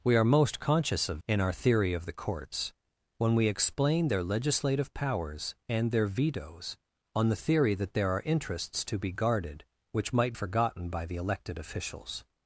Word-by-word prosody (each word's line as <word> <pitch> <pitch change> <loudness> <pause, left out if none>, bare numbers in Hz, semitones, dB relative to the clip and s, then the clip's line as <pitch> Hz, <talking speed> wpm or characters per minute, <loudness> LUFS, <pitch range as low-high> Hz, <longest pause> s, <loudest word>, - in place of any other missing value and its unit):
We 125 -1 +5
are 110 -1 +6
most 145 +4 +5
conscious 150 - +2
of 80 - -5
in 105 -2 +1
our 95 -1 +1
theory 105 -4 +3
of 85 -1 -4
the 85 - -10
courts, - - -4 0.5
when 115 0 +3
we 115 -1 +4
explain 145 - +2
their 95 -4 +1
legislative 135 +7 +1
powers 85 - -3
and 115 0 0
their 110 -2 +3
vetoes 95 - -3 0.4
on 110 +1 +3
the 110 - 0
theory 150 -9 +4
that 100 -1 -5
there 100 -3 +1
are 95 +1 0
interests 145 - -1
to 105 - -4
be 95 -2 -4
guarded 95 -8 -1 0.3
which 110 +2 -2
might 120 -1 +2
forgotten 100 -4 -1
by 85 -2 -4
the 85 +1 -6
elected 95 +1 -4
officials. - - -7
110 Hz, 180 wpm, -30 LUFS, 90-125 Hz, 0.5 s, are